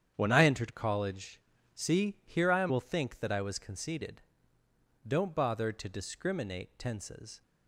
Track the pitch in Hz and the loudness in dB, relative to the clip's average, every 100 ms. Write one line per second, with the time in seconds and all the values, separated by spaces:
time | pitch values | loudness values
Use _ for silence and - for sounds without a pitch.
0 | _ - 104 131 160 123 117 - 113 104 | _ 0 4 8 8 4 -4 -2 -2 0
1 | 101 95 - - _ _ _ - - 175 | -2 -6 -14 -18 _ _ _ -8 0 2
2 | 208 - - - 175 180 185 127 - 180 | 2 -4 -6 2 4 4 2 0 0 -2
3 | 127 - 110 101 101 98 - 95 - 160 | -2 -4 -2 -2 -2 -6 -10 -10 -8 -6
4 | 104 - _ _ _ _ _ _ _ _ | -8 -12 _ _ _ _ _ _ _ _
5 | 110 143 196 156 127 110 110 110 101 101 | 0 0 2 0 0 2 -2 -2 -8 -8
6 | - - 175 190 104 92 - - 127 107 | -10 -6 -2 -2 -4 -6 -8 -8 -6 -6
7 | - - 107 - _ _ | -10 -14 -16 -18 _ _